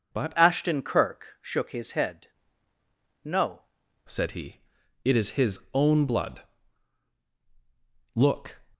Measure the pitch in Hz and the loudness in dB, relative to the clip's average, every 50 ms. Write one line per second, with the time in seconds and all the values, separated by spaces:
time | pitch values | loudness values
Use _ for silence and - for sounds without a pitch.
0 | _ _ _ 110 127 156 - 165 165 175 170 - - 180 156 139 131 - - 175 | _ _ _ -6 -6 -4 4 4 4 4 4 2 -4 -2 -4 -4 -4 2 2 4
1 | 120 92 - _ - - - _ - - - 147 123 - - 120 113 - - 156 | 4 2 0 _ -20 -20 -20 _ -12 -4 -4 -4 -4 -4 -8 -8 -8 -6 -4 -4
2 | 131 92 87 - - _ _ _ _ _ _ _ _ _ _ _ _ _ _ _ | -4 -4 -6 -14 -20 _ _ _ _ _ _ _ _ _ _ _ _ _ _ _
3 | _ _ _ _ _ 147 170 190 160 101 87 - _ _ _ _ _ _ _ _ | _ _ _ _ _ -4 -2 -2 -2 -2 -4 -12 _ _ _ _ _ _ _ _
4 | _ - - - 87 80 - 92 73 69 - _ _ _ _ _ _ _ _ _ | _ -10 -4 -4 -4 -4 -4 -10 -10 -12 -14 _ _ _ _ _ _ _ _ _
5 | _ 131 127 117 104 - - - 131 110 95 - - _ - 135 147 151 151 151 | _ 2 2 2 0 0 0 0 0 0 0 -6 -10 _ -2 2 2 4 4 2
6 | 147 131 120 95 - - - - - _ _ _ _ _ _ _ _ _ _ _ | 2 0 0 -2 -2 -4 -10 -16 -20 _ _ _ _ _ _ _ _ _ _ _
7 | _ _ _ _ _ _ _ _ _ _ _ - _ _ _ _ _ _ _ _ | _ _ _ _ _ _ _ _ _ _ _ -20 _ _ _ _ _ _ _ _
8 | _ _ _ 117 127 143 - - - - - - _ _ _ | _ _ _ 2 2 2 2 -2 -10 -18 -20 -20 _ _ _